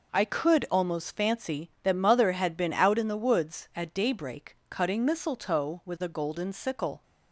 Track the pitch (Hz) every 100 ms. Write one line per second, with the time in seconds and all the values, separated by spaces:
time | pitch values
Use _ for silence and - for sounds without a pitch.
0 | _ - 220 - 330 320 - 190 180 170
1 | - - 214 233 - 147 165 _ 190 185
2 | 196 240 202 180 180 165 175 143 190 214
3 | 220 208 240 208 156 - - - 170 -
4 | 233 220 135 - - _ _ - 180 214
5 | 247 320 330 247 - 160 143 175 - 175
6 | 175 160 147 156 185 190 262 262 156 151
7 | _ _ _